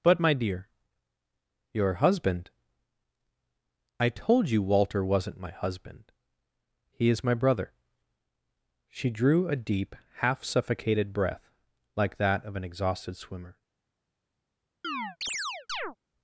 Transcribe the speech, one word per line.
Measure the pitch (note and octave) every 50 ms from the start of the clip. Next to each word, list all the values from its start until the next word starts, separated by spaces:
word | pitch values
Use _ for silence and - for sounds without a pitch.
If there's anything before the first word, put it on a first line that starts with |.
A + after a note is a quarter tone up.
| _
But, | E3+ F3+ E3+
my | E3 D#3+ D3
dear; | B2+ A#2 G#2 F#2 F2 F#2+ _ _ _ _ _ _ _ _ _ _ _ _ _ _ _ _ _ _ _ _ _ -
your, | A2 G2+ F#2+ F2+
husband"'' | F2 B2+ F3 G3+ F3+ - F#2+ F2+ F2 E2+ - _ _ _ _ _ _ _ _ _ _ _ _ _ _ _ _ _ _ _ _ _ _ _ _ _ _ _ _ _ _
I | A#2+ A#2+
told | - - - - A#3 B3+ A3 C3+
you | A2+ G#2+
Walter | G2 F#2+ G2+ G2 G2+ - - G2+ F#2+
wasn't | F#2+ G2 F#2+ F#2 - D2+ -
my | F#2 E2+
husband. | - - - F#2+ F#2 F2+ _ - - - - _ _ _ _ _ _ _ _ _ _ _ _ _ _ _ _ _
He | _ _ A#2+ A#2
is | A#2 - -
my | B2 B2
brother." | A#2 C3 C3 B2+ G#2+ - - _ _ _ _ _ _ _ _ _ _ _ _ _ _ _ _ _ _ _ _ _ _ _
She | _ _ - - B2+
drew | A2+ G#2 A#2+ C3+ D#3 F3 F#3
a | E3+ D3
deep, | C3 G#2+ - G#2 F#2+ G2 _ - - _ _ _
half | - - B2 C3+ - -
suffocated | - - B2+ - - A#2+ - - A2+ A2 G#2+ G2+ G2+
breath, | G2 G2+ F#2+ F2+ - - _ _ _ _ _ _ _ _ _ _ _
like | G#2 G#2 F#2 -
that | - G#2 G2 G2 G2+ -
of | G#2+ G2
an | G2 F#2
exhausted | F2 E2+ F2+ G2 F#2 F#2 - - F#2 F2+
swimmer. | - - - F#2 F2+ F2 F2+ - _ _ _ _ _ _ _ _ _ _ _ _ _ _ _ _ _ _ _ _ _ _ _ _ _ - E4 - - - G3 - _ - - - - - - - E5+ C5 - - G5+ C5+ D#4+ B3 _ _ _ _ _